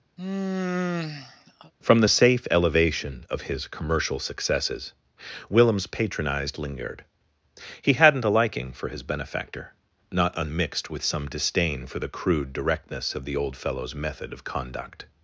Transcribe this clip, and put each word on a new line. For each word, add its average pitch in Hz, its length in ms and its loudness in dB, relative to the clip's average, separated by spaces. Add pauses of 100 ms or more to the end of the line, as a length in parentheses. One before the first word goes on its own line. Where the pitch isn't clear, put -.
(1800)
From 117 180 8
the 110 80 8
safe 123 440 6
elevation 80 800 2
of - 120 -4
his 67 240 -4
commercial 76 520 -2
successes - 720 -4 (560)
Willems 107 380 6
patronized 71 720 -2
Lingard. 69 460 -6 (760)
He 139 140 4
hadn't 143 300 6
a 110 40 2
liking 104 440 0
for - 180 -6
his 71 120 -10
benefactor, - 680 -8 (400)
not 90 240 0
unmixed 78 540 -4
with - 120 -6
some 73 240 -4
disdain 73 600 -2
for 80 120 -8
the 76 100 -4
crude 73 440 0
directness 71 600 -4
of 67 100 -6
the 71 100 -4
old 69 220 -2
fellow's 67 380 -4
method 71 400 -6
of - 100 -16
conduct. 64 600 -8 (180)